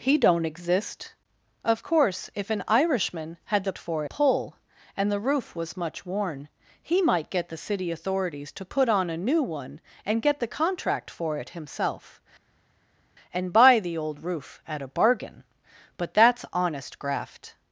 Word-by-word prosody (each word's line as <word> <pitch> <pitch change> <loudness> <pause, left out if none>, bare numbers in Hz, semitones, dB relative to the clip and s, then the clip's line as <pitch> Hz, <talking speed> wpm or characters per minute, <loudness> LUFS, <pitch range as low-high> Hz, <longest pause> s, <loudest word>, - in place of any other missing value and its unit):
He 275 +4 +4
don't 170 - +4
exist. 175 +5 -3 0.5
Of 225 0 +1
course, 300 - +2
if 200 0 -5
an 210 -3 -1
Irishman 215 - +1
had 205 -2 0
the 195 - -1
for 160 -3 -4
pull 280 - +1 0.4
and 200 +1 +1
the 205 - +1
roof 265 -1 -1
was 165 +2 -5
much 170 -1 -6
worn, 180 -7 -4 0.3
he 360 +4 +1
might 175 - +2
get 180 -2 -2
the 165 - -8
city 185 0 -3
authorities 165 -4 -3
to 190 - -10
put 265 +6 +1
on 190 -5 +2
a 165 - -4
new 275 - +2
one 145 - -6 0.3
and 220 +2 +1
get 290 -1 +3
the 235 -3 -4
contract 355 +4 -1
for 155 -3 -4
it 170 - -9
himself, 155 -4 -5 1.1
and 180 0 -3
buy 245 +4 +9
the 175 -5 -5
old 155 -1 -5
roof 170 -5 -6
at 150 -3 -5
a 135 0 -11
bargain 240 +3 +2 0.5
but 175 - -5
that's 240 +3 +6
honest 175 -7 -2
graft. 140 -1 -6
185 Hz, 165 wpm, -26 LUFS, 165-230 Hz, 1.1 s, buy